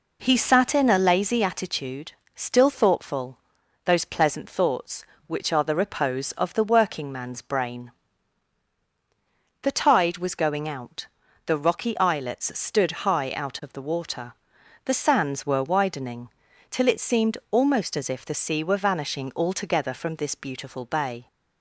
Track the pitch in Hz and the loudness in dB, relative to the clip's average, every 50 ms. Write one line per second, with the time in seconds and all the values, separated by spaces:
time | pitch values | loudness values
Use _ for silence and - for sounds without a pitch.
0 | _ _ _ _ - 254 262 233 - - 262 254 254 - - 285 269 247 202 185 | _ _ _ _ 0 2 2 2 4 4 4 4 4 4 2 2 4 4 4 4
1 | 190 185 180 185 202 - 240 233 214 185 180 - 185 175 - - 139 127 131 139 | 4 4 4 4 2 0 0 0 0 -2 -2 -6 -8 -6 -6 -6 -6 -8 -10 -10
2 | 156 - - _ _ _ _ - - - - 247 254 285 - - - 196 180 - | -12 -14 -20 _ _ _ _ -14 -12 2 4 6 6 6 4 4 4 4 4 2
3 | - - 147 135 127 127 131 _ _ _ _ _ _ _ _ _ _ - 175 170 | 0 -6 -6 -4 -6 -6 -12 _ _ _ _ _ _ _ _ _ _ 2 2 2
4 | - _ - - 160 151 - 156 190 - - - 185 156 127 - - - - - | 0 _ 2 2 2 2 2 -4 -12 -8 0 0 2 2 2 -2 -6 -12 -14 -14
5 | - _ _ _ _ - 160 - - - 165 156 143 151 151 160 202 - - - | -14 _ _ _ _ -8 -8 -6 -4 0 0 2 2 2 0 0 -2 -2 -2 -2
6 | 147 131 127 131 139 - - - 180 - - - 220 202 233 233 220 - - - | -2 0 0 -4 -6 -8 -4 -4 -4 -2 0 -2 2 4 4 4 4 4 -2 -10
7 | 147 139 135 127 123 123 127 120 _ _ 139 135 127 120 123 120 123 117 _ _ | -8 -8 -8 -8 -8 -8 -10 -12 _ _ -2 -2 -2 -2 -6 -12 -14 -16 _ _
8 | _ _ _ _ _ _ _ _ _ _ _ _ _ _ _ _ _ _ _ _ | _ _ _ _ _ _ _ _ _ _ _ _ _ _ _ _ _ _ _ _
9 | _ _ _ _ _ _ _ _ _ _ _ _ - 277 - - - 302 254 196 | _ _ _ _ _ _ _ _ _ _ _ _ -2 -2 -2 2 4 6 6 6
10 | 175 170 175 180 175 180 - - 165 151 147 147 151 156 147 131 123 - _ - | 4 2 0 -2 -6 -6 -2 0 0 0 0 -2 -4 -6 -6 -8 -10 -12 _ -16
11 | - _ _ _ _ _ _ _ _ - 160 147 143 165 170 - - 240 214 - | -16 _ _ _ _ _ _ _ _ -2 -2 2 2 2 0 2 -4 -4 0 2
12 | 190 180 160 147 131 123 107 _ - - - - - - - 214 190 156 - - | 2 2 2 0 -4 -6 -6 _ -8 -8 -8 -8 -10 0 2 2 2 2 0 -2
13 | - 202 180 151 135 131 - - 147 135 - - - 131 - 139 131 147 165 170 | 0 0 0 0 0 -2 -4 -6 -6 -8 -8 -12 -14 -12 -12 -10 -6 -4 -4 -4
14 | 165 - - 135 120 120 - _ _ _ _ _ _ _ - _ _ - 262 - | -4 -8 -10 -10 -10 -12 -16 _ _ _ _ _ _ _ -20 _ _ -2 -2 0
15 | - 311 277 214 160 143 139 135 - 143 139 135 135 143 180 196 196 190 - 147 | 4 4 4 4 2 0 -2 -4 -2 0 0 0 0 0 2 2 2 0 -2 -6
16 | 131 123 120 120 123 - _ _ _ _ _ _ _ _ - - 254 254 - - | -8 -8 -8 -10 -12 -16 _ _ _ _ _ _ _ _ -2 2 2 2 2 0
17 | - - 247 226 220 220 214 - _ _ - 233 269 285 285 226 - - - 151 | -2 0 0 2 2 2 0 -4 _ _ 2 2 4 4 2 2 0 -2 -6 -6
18 | 135 - 131 127 - - - - - - 156 151 156 170 196 190 196 202 185 165 | -4 -4 -6 -8 -6 -8 -6 -6 -4 -4 -2 -2 0 0 0 2 2 0 0 0
19 | 143 - - 143 131 131 - - 170 175 185 - - - 180 160 139 131 127 - | -4 -6 -6 -6 -8 -6 -2 -2 -2 -2 -2 -4 -4 -2 -2 -2 0 -2 -6 -4
20 | - 165 160 - 151 139 - _ - 139 131 - - 131 - 131 123 _ - 156 | -6 -6 -4 -4 -6 -6 -6 _ -8 -10 -10 -10 -12 -12 -10 -12 -8 _ -2 -2
21 | 143 127 120 120 120 _ _ _ _ _ _ _ | -2 -4 -6 -10 -14 _ _ _ _ _ _ _